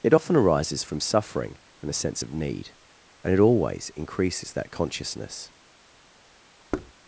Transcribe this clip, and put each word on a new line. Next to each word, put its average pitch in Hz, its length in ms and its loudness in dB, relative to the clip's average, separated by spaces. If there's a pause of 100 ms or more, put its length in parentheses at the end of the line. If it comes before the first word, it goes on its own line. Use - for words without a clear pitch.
It 135 120 6
often 160 240 4
arises 76 480 4
from 76 180 -6
suffering 69 560 -2 (240)
and 73 80 -8
the 73 60 -6
sense - 280 -4
of 58 120 -8
need 69 420 -6 (480)
and 92 100 2
it 95 60 4
always 98 560 4
Increases - 580 -4
that - 180 -8
consciousness. - 800 -8 (1600)